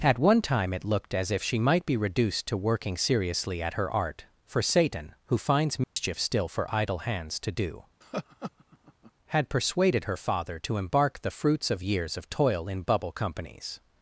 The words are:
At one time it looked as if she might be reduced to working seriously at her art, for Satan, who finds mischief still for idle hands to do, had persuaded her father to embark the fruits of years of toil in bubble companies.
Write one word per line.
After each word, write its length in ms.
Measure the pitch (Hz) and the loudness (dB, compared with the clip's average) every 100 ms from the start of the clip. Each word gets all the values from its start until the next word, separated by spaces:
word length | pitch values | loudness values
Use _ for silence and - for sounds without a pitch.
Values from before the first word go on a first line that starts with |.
At 140 | 147 117 | 4 6
one 240 | 160 233 | 6 6
time 320 | - 123 92 | 4 2 2
it 100 | 92 | -2
looked 300 | 101 101 - | 0 0 2
as 160 | 95 92 | -2 0
if 140 | 98 | 0
she 160 | - 113 | 0 2
might 260 | 120 175 | 4 2
be 100 | - | 2
reduced 520 | 120 104 90 113 - - | 0 2 2 2 0 -4
to 100 | 101 | -2
working 400 | 104 113 104 87 | 0 0 -2 -2
seriously 640 | - 123 90 85 - 87 | 0 2 2 -2 -4 -2
at 140 | 82 | -2
her 140 | - 92 | -2 -2
art, 340 | 107 85 - - _ _ | 0 -2 -6 -20 _ _
for 160 | 131 | -2
Satan, 500 | - 175 165 90 76 - _ | 2 2 2 -2 -12 -18 _
who 100 | 120 | 0
finds 420 | - 143 156 - | 2 2 2 -2
mischief 400 | 127 - - 85 | -4 -2 -6 -4
still 280 | - 107 85 | -2 0 -2
for 260 | - - | -4 -2
idle 260 | 110 104 90 | -2 -2 -2
hands 400 | 117 95 80 - | -4 -6 -6 -6
to 100 | - | -6
do, 340 | 87 90 - - _ - - - - - _ _ _ - _ - _ _ | -4 -4 -6 -18 _ -10 -8 -8 -14 -16 _ _ _ -20 _ -20 _ _
had 240 | 156 139 | -2 0
persuaded 560 | 131 - - 190 123 - | -2 0 2 2 2 -2
her 100 | 92 | -4
father 420 | - 95 82 82 | -2 -2 -2 -8
to 180 | - 107 | -4 -2
embark 420 | 92 139 143 - | 2 2 2 0
the 100 | 101 | -6
fruits 400 | - 151 151 - | 0 0 2 0
of 120 | 95 | -2
years 340 | 92 98 82 - | 0 0 -2 -6
of 140 | - | -8
toil 360 | - 139 90 87 | 0 2 2 -2
in 160 | 95 | -4
bubble 300 | 90 107 87 | 0 0 0
companies. 680 | - 101 78 82 - - - _ _ | -4 -4 -4 -10 -12 -14 -14 _ _